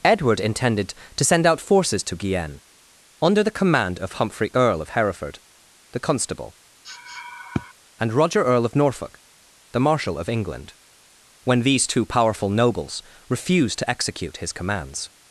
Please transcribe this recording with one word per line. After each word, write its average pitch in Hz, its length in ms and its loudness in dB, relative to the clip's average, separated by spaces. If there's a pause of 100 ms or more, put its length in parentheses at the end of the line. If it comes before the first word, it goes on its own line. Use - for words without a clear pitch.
Edward 160 360 4
intended 107 540 0 (220)
to - 100 0
send 170 220 4
out 165 140 2
forces 185 440 2
to - 120 -8
Guienne, 85 440 -4 (600)
under 202 240 4
the 214 60 0
command 120 500 0
of 92 140 -8
Humphrey 110 400 -2
Earl 117 260 2
of 78 100 -10
Hereford, 98 500 -2 (520)
the 127 80 -8
constable, - 560 -4 (1400)
and 113 140 -2
Roger 165 300 2
Earl 123 220 4
of 113 100 -4
Norfolk, - 460 0 (520)
the 120 80 0
Marshal 139 360 0
of 85 120 -6
England, 90 440 -6 (720)
when 123 180 2
these 131 260 2
two 113 200 0
powerful 110 420 2
nobles 101 540 0 (260)
refused 139 500 0
to - 120 -2
execute - 460 -6
his - 160 -8
commands. 87 580 -6 (200)